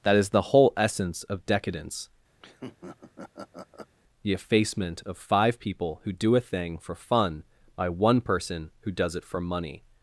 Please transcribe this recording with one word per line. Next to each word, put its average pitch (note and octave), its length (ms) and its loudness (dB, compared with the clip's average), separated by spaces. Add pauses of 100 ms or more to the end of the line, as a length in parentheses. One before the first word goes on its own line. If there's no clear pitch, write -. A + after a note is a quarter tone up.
That G2+ 120 4
is G2+ 140 4
the G2+ 140 4
whole C#3 320 6
essence G2 480 -2
of G2 220 -10
decadence, - 640 -4 (2250)
the G2+ 120 0
effacement G2+ 720 0
of F#2+ 100 -10
five G#2+ 420 2
people F2 460 -6
who G#2 80 -6
do A2 240 2
a B2 60 4
thing E2+ 360 -6
for - 180 -12
fun F#2 500 -2 (320)
by F2+ 120 -2
one G#2 320 4
person E2+ 500 -4 (100)
who G#2 100 -6
does F2 240 -2
it F2+ 100 -8
for F2+ 160 -6
money. F2 420 -6 (200)